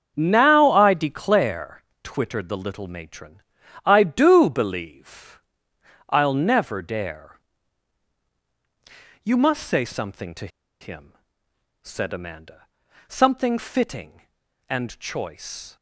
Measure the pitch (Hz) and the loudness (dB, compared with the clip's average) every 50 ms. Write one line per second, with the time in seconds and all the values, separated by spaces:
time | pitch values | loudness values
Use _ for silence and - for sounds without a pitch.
0 | _ _ _ - 156 170 202 226 254 294 302 302 302 277 156 196 208 202 196 156 | _ _ _ -2 0 2 4 4 6 6 6 6 6 4 6 6 4 4 4 2
1 | 160 147 - - - - 208 202 143 110 85 82 76 65 - - _ _ _ _ | -2 -6 -6 -8 0 2 2 2 2 0 -2 -6 -10 -12 -16 -20 _ _ _ _
2 | _ - - - 120 - - 113 92 85 104 95 95 101 95 - 101 90 87 87 | _ -8 -4 -4 -4 -4 -4 -8 -6 -6 -8 -6 -6 -8 -8 -8 -12 -10 -10 -12
3 | 80 80 - - 87 78 - 92 _ _ _ _ _ - - - _ 175 202 208 | -14 -16 -18 -20 -20 -20 -20 -20 _ _ _ _ _ -20 -20 -6 _ 4 4 4
4 | 208 165 - - 277 349 370 359 285 165 120 131 113 98 92 90 85 80 71 69 | 4 2 2 2 4 6 6 6 6 4 0 -2 -4 -2 -4 -8 -8 -10 -18 -20
5 | _ - - - - - - _ _ _ _ _ _ _ _ _ _ _ _ _ | _ -20 -20 -20 -20 -20 -20 _ _ _ _ _ _ _ _ _ _ _ _ _
6 | _ - - 147 147 143 135 139 156 208 254 240 - - 110 98 85 82 110 110 | _ 0 0 2 2 2 0 0 0 2 2 0 0 -2 -8 -8 -8 -6 -6 -6
7 | 101 85 76 76 76 78 - _ _ _ _ _ _ _ _ _ _ _ _ _ | -6 -6 -8 -12 -16 -20 -20 _ _ _ _ _ _ _ _ _ _ _ _ _
8 | _ _ _ _ _ _ _ _ _ _ _ _ _ _ _ _ _ - - - | _ _ _ _ _ _ _ _ _ _ _ _ _ _ _ _ _ -20 -20 -20
9 | - _ _ _ _ 208 247 247 262 311 302 - - - - 147 123 - - - | -20 _ _ _ _ 0 2 2 2 2 0 -2 -4 -2 -2 -2 -2 -2 -6 -8
10 | 110 98 - - 101 87 85 - 107 92 _ _ _ _ _ _ - - 90 73 | -8 -8 -8 -12 -12 -12 -10 -12 -12 -14 _ _ _ _ _ _ -16 -16 -16 -16
11 | 71 71 _ _ _ _ _ _ _ _ _ _ _ _ _ _ _ - - - | -18 -20 _ _ _ _ _ _ _ _ _ _ _ _ _ _ _ -14 -8 -8
12 | 104 90 - 90 87 87 80 78 80 - 80 _ _ _ _ _ _ _ _ _ | -6 -6 -6 -10 -10 -12 -14 -16 -20 -20 -20 _ _ _ _ _ _ _ _ _
13 | _ _ - - 262 262 254 - - 240 233 226 - - - 262 233 - - 117 | _ _ 0 0 0 0 2 -2 -4 -4 -4 -6 -8 -4 -2 -2 -2 -2 -6 -14
14 | 82 - _ - _ _ _ _ _ _ _ _ _ _ 131 127 123 113 - _ | -14 -18 _ -20 _ _ _ _ _ _ _ _ _ _ -6 -6 -6 -8 -10 _
15 | - - - 147 101 85 76 - - - - - - - - _ | -14 -10 -8 -8 -8 -8 -10 -16 -16 -14 -14 -14 -16 -18 -20 _